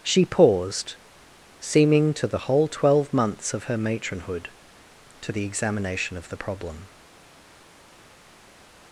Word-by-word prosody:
She 185 -3 +4
paused, 95 - +3 0.6
seeming 150 0 +4
to - - -2
the - - -6
whole 145 +4 +4
twelve 145 -1 +2
months 115 -6 -1
of 105 -1 -6
her 120 - -3
matronhood 95 -6 -6 0.7
to - - -7
the 105 -1 -5
examination 100 -3 -4
of 85 -3 -14
the - - -10
problem. 85 +2 -10
110 Hz, 115 wpm, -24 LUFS, 95-145 Hz, 0.7 s, She